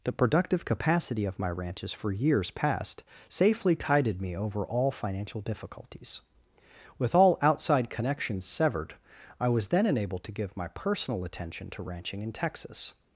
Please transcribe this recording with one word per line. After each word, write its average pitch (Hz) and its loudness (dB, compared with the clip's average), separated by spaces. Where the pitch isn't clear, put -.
The 165 0
productive 156 2
capacity 117 2
of 92 -4
my 92 0
ranches 87 -4
for - -2
years 110 2
past - -2
safely 190 4
tided 131 2
me 90 -4
over 101 -2
all 127 0
financial 104 -4
difficulties. - -6
With 123 0
all 185 8
outside 147 4
connections 117 -2
severed, 107 0
I 123 2
was 117 2
then 196 4
enabled 104 0
to - -8
give 101 -6
my 90 -4
personal 101 -4
attention 87 -8
to - -10
ranching 87 -8
in 110 -4
Texas. - -4